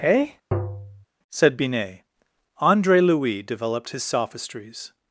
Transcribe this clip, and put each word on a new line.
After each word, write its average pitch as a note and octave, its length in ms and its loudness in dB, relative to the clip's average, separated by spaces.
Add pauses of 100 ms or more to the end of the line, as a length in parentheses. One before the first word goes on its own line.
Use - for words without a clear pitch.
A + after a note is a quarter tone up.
"Eh?" A#3+ 280 2 (1000)
said C#3+ 260 4
Binet. A#2 480 -4 (540)
Andre F#3 420 4
Louis C#3 440 2
developed A#2 460 -4
his C3+ 120 -10
sophistries. A2+ 880 -8 (180)